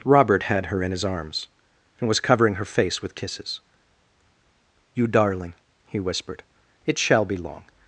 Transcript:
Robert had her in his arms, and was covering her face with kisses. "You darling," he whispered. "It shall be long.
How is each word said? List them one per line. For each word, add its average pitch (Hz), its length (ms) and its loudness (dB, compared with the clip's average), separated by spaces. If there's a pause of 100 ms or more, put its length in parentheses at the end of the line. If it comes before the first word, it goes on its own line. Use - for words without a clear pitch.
Robert 123 380 6
had 95 260 0
her 92 160 -2
in 92 80 -2
his 92 140 -4
arms, 82 440 -6 (500)
and 120 100 -2
was 110 120 0
covering 113 340 2
her 101 100 -6
face - 380 -2
with 98 120 -8
kisses. - 460 -10 (1300)
"You 120 120 2
darling," 98 480 2 (320)
he 107 140 -4
whispered. - 420 -6 (440)
"It 151 120 -2
shall 110 260 2
be 95 120 -4
long. 80 280 -10 (220)